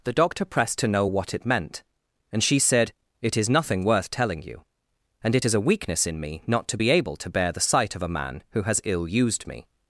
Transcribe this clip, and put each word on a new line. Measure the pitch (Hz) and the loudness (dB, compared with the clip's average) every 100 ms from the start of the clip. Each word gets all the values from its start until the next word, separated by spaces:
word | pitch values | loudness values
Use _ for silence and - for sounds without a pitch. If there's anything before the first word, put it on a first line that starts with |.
The | - | 0
doctor | 123 170 - | 2 2 0
pressed | - - 117 - | -2 0 0 0
to | 113 | 0
know | 101 | 2
what | 101 95 92 | 2 0 -2
it | - 117 | -6 -2
meant, | 120 78 - _ _ _ _ _ | -2 -2 -14 _ _ _ _ _
and | 110 | -2
she | - 139 | 2 2
said, | - 123 113 _ _ _ | 4 4 2 _ _ _
"It | 117 113 | -2 0
is | 107 | 2
nothing | 147 160 95 | 2 2 0
worth | 98 107 - | 2 2 0
telling | - 117 80 | -4 -2 -4
you, | 69 58 _ _ _ _ _ _ | -10 -16 _ _ _ _ _ _
and | 113 127 | 0 2
it | |
is | 117 | 2
a | 107 | 2
weakness | 113 214 - 82 87 | 2 0 -2 -2 -2
in | 80 | -4
me | 76 78 - | -8 -8 -2
not | 117 - | -2 -2
to | 98 | 0
be | 113 | 2
able | 175 104 73 | 2 0 -8
to | 90 | -4
bear | 95 90 | 0 0
the | 87 | 0
sight | - 143 107 95 | 0 2 0 -4
of | |
a | 87 | -4
man | 82 67 65 _ | -4 -4 -10 _
who | 113 | -4
has | 101 107 | 0 -2
ill | 110 90 85 | 0 -2 0
used | 110 120 104 - | 2 2 0 -8
me. | 60 - _ | -12 -16 _